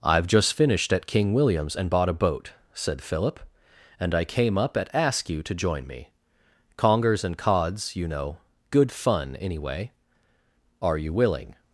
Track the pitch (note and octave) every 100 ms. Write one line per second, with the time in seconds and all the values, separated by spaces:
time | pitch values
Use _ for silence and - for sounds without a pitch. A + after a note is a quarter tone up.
0 | D2+ E2 F2 G#2+ - - D3+ G2 - F#2
1 | - A#2 G2+ A#2 C#3+ E2 D2+ - F#2 F2+
2 | F2+ D#2+ F#2 C2+ - - _ - - C#2
3 | - - A2+ - - _ _ - - _
4 | F2+ E2+ E2+ - A#2 F#2+ B2 - F#2+ D3
5 | D#3 - - D#2 - F2 F2+ D2+ B1+ B1+
6 | - _ _ _ _ _ _ - A2+ A2
7 | A2+ G#2+ F#2+ F2 - F#2+ E2 G#2 - F2+
8 | E2+ D2 C#2+ D#2+ _ _ _ C#3+ C#3 -
9 | C3 F#2+ C2+ C2 F#2+ D#2+ C#2+ D2+ G#2+ _
10 | _ _ _ _ _ _ _ _ F2+ D#2
11 | D#2 F2+ A#2+ C#2 - - _